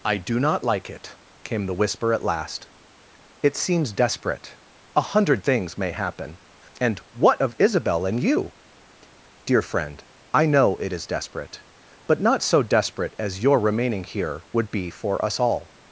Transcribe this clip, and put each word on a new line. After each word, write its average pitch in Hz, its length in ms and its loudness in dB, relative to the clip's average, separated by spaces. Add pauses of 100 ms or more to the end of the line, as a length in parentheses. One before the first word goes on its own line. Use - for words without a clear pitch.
"I 107 140 0
do 117 220 -2
not 151 240 0
like 110 260 -2
it," - 300 -16 (240)
came 107 240 -4
the 92 80 -2
whisper 107 360 0
at 113 120 0
last; 82 480 -4 (720)
"it 143 120 2
seems 165 380 0
desperate. - 640 -2 (380)
A 151 60 4
hundred 151 440 2
things 113 340 0
may 92 140 -2
happen. 87 480 -6 (400)
And 113 220 0 (100)
what 135 300 4
of 127 180 -2
Isabel 110 460 2
and 110 180 -2
you?" 202 300 -2 (920)
"Dear 123 160 4
friend; 76 440 -6 (280)
I 147 120 4
know 135 320 4
it 92 160 -4
is 85 120 -6
desperate, - 600 -8 (420)
but 156 140 2
not 233 220 0
so 147 200 4
desperate 104 560 0
as 98 240 -4
your 135 160 6
remaining 107 460 0
here 80 480 -6
would 92 180 0
be 92 180 -2
for 98 380 -4
us 104 140 -4
all." 110 340 -2 (180)